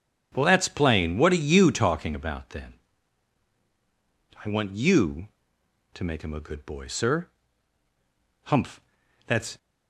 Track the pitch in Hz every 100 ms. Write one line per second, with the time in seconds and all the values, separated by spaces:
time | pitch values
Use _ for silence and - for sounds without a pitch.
0 | _ _ _ - 156 185 - - 143 107
1 | 85 92 170 180 143 180 180 - 98 78
2 | 80 73 80 69 - - 64 - _ _
3 | _ _ _ _ _ _ _ _ _ _
4 | _ _ _ - 107 107 101 98 147 180
5 | 85 73 101 _ _ _ _ _ _ -
6 | 87 78 80 76 76 71 - 71 67 -
7 | 117 160 175 _ _ _ _ _ _ _
8 | _ _ _ _ - 139 92 - _ _
9 | _ _ - 113 - - _ _